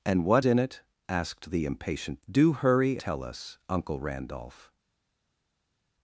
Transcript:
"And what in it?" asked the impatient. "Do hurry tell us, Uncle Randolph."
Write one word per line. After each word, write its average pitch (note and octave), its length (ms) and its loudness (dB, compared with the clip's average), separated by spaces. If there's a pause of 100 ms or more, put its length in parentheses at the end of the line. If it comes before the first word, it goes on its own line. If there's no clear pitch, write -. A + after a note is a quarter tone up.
"And F#2 200 2
what A#2+ 200 4
in A#2+ 140 6
it?" B2+ 220 -2 (280)
asked F2 420 -4
the E2+ 140 0
impatient. C#2+ 640 -6
"Do D3 240 4
hurry C3 440 2
tell D2 260 -6
us, - 340 -12 (120)
Uncle E2 300 -2
Randolph." C2+ 720 -8 (1300)